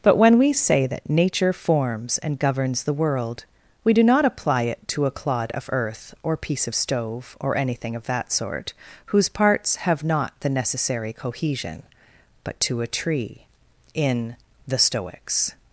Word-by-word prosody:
But 200 -3 +7
when 230 +2 +9
we' 275 +4 +5
say 135 - +3
that - - -9
nature 185 +4 +3
forms 125 -10 0
and 150 -4 -5
governs 135 -2 0
the 150 - -1
world, 130 -7 -2 0.4
we 225 0 +5
do 230 +1 +6
not 260 +6 +6
apply 145 - +1
it 115 -1 -3
to 145 - 0
a 135 - 0
clod 115 -2 -3
of - - -8
earth, 115 -4 -4
or 160 -1 -1
piece 150 -6 -2
of 120 - -5
stove, 120 0 -3
or 135 - -2
anything 120 -4 -3
of 115 -1 -9
that 125 0 -4
sort, - - -2 0.3
whose 205 -2 +3
parts 210 0 +3
have 165 -4 -1
not 155 -2 -1
the 145 - -1
necessary 125 -3 -1
cohesion,'' 125 - -5 0.6
but - - -9
to 120 -1 +1
a 115 - -3
tree, 140 -5 -4 0.5
in' 120 -6 -1 0.3
The - - -2
Stoics. - - +2
135 Hz, 170 wpm, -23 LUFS, 120-165 Hz, 0.6 s, when